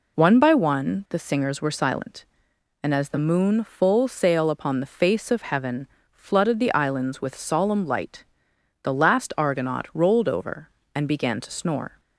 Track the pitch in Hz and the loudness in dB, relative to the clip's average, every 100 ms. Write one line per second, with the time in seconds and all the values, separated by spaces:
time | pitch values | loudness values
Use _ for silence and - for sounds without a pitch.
0 | _ - 160 240 302 311 160 143 143 196 | _ 2 6 6 6 6 2 0 -2 -4
1 | - 170 - 143 139 139 151 - 139 - | -6 -8 -2 -2 -2 -2 -6 -2 -2 -2
2 | - - - _ _ _ _ _ 147 143 | -8 -18 -20 _ _ _ _ _ -2 -2
3 | 143 147 151 175 190 220 220 - 185 214 | -2 -2 0 2 2 0 -4 0 2 2
4 | 254 - 185 165 156 151 147 131 139 - | 0 0 2 2 0 -2 -2 -4 -6 0
5 | 180 220 - 233 - 143 131 127 139 _ | 0 0 -2 -6 -2 -6 -4 -8 -10 _
6 | _ _ - 196 208 220 247 - 139 135 | _ _ 0 2 2 0 0 2 0 0
7 | 131 135 131 - - 160 202 208 165 120 | -4 -4 -8 -8 -4 0 0 -2 -2 -4
8 | 80 - _ _ _ _ _ _ 139 135 | -6 -14 _ _ _ _ _ _ -4 2
9 | 160 247 - - 151 135 127 123 - 156 | 4 2 -2 -2 -2 -2 -4 -6 -8 0
10 | 175 233 180 90 - - 160 _ _ 143 | 2 2 0 -4 -6 -10 -14 _ _ -6
11 | 143 147 127 113 - - 170 139 - _ | -2 -2 -2 -4 -6 -8 -4 -4 -6 _
12 | _ | _